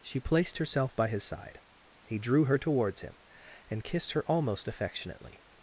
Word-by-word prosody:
She 135 - -4
placed 165 +6 +2
herself 140 -5 0
by 110 0 +2
his 105 -3 -2
side; - - -7 0.5
he 110 0 -4
drew 130 +8 +4
her 140 +1 +5
towards 130 -10 +1
him, - - -13 0.5
and 110 0 -5
kissed 170 +8 -1
her 150 - 0
almost 145 -12 +1
affectionately. - - -7
135 Hz, 170 wpm, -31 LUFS, 110-155 Hz, 0.5 s, her